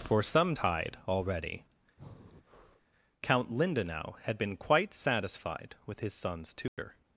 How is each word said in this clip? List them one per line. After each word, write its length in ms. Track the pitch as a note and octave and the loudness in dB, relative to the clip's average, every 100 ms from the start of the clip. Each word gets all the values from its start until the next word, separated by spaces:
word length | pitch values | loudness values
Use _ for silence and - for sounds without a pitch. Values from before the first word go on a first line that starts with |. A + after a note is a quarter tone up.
For 180 | - G#2+ | 4 4
some 360 | - D#3 F3+ | 6 6 4
tide, 440 | D3 F#2+ E2 D#2+ - - | 2 2 2 -2 -6 -2
already, 580 | F#2+ F#2 F2 E2 - - _ _ _ - - - - _ - - _ _ _ _ _ | 0 0 -2 -4 -10 -14 _ _ _ -18 -18 -20 -20 _ -20 -20 _ _ _ _ _
Count 280 | - B2+ - | 2 2 2
Lindenau 640 | A#2 F3+ C#3 F2 D#2+ - - | 0 2 2 -2 -4 -8 -8
had 160 | - A2 | -6 -2
been 180 | G2+ G2 | -2 -4
quite 360 | - D3+ G#3 | 4 4 4
satisfied 840 | - C#3+ A2+ F#2+ - - E2 - - | 0 2 2 0 -6 -6 -8 -10 -16
with 140 | - G2+ | -12 -6
his 160 | G#2+ | -2
son's 400 | - F#2+ E2+ D#2 | -2 -2 -4 -8
tutor. 400 | - - - - - _ | -8 -8 -8 -12 -14 _